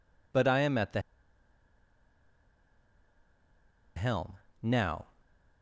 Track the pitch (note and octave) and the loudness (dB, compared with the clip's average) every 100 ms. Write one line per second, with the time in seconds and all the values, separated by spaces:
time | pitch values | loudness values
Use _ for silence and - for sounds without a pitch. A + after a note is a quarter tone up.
0 | _ - _ C3+ B2+ C3 C#3+ B2+ G2+ G#2+ | _ -20 _ 2 2 2 2 0 0 -4
1 | - - _ _ _ _ _ _ _ _ | -6 -16 _ _ _ _ _ _ _ _
2 | _ _ _ _ _ _ _ _ _ _ | _ _ _ _ _ _ _ _ _ _
3 | _ _ _ _ _ _ _ _ _ - | _ _ _ _ _ _ _ _ _ -6
4 | A#2 G2+ - G2 - _ A2+ B2 F#2 D#2 | -2 -2 -4 -14 -20 _ 0 0 0 -4
5 | - _ _ _ _ _ | -10 _ _ _ _ _